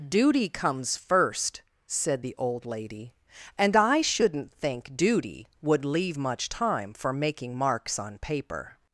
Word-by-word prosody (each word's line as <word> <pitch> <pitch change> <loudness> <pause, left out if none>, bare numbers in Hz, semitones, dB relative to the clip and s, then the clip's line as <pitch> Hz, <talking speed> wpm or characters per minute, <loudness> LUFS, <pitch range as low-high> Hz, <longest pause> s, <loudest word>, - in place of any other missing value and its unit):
"Duty 245 - +4
comes 130 -5 -1
first," - - +2 0.2
said 130 -3 0
the 125 0 -8
old 120 -1 -3
lady; 110 0 -10 0.4
"and 200 +2 +4
I 225 +9 +7
shouldn't 215 - +2
think 135 -2 -6
duty 175 - +1
would 150 -2 +2
leave 165 +2 -1
much 130 -3 -3
time 155 - -2
for 130 +3 -3
making 135 -3 -3
marks 130 -5 0
on 105 -1 -9
paper." 145 +1 -7
140 Hz, 140 wpm, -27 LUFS, 120-185 Hz, 0.4 s, I